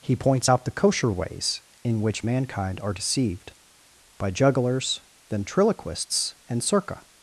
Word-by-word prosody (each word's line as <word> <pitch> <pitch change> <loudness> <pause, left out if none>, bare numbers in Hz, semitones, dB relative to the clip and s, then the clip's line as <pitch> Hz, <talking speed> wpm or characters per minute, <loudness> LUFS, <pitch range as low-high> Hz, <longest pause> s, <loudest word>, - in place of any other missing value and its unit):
He 130 - +1
points 130 0 +3
out 125 0 +4
the - - -3
kosher 200 - +3
ways 95 -3 -2 0.2
in 115 -3 -1
which 110 0 -1
mankind 115 -6 -2
are 100 +1 -3
deceived 105 0 -1 0.7
by 100 - -2
jugglers, 130 +3 +2 0.3
ventriloquists, 185 - 0
and 120 -1 -3
circa. 200 +6 0
125 Hz, 135 wpm, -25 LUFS, 105-130 Hz, 0.7 s, out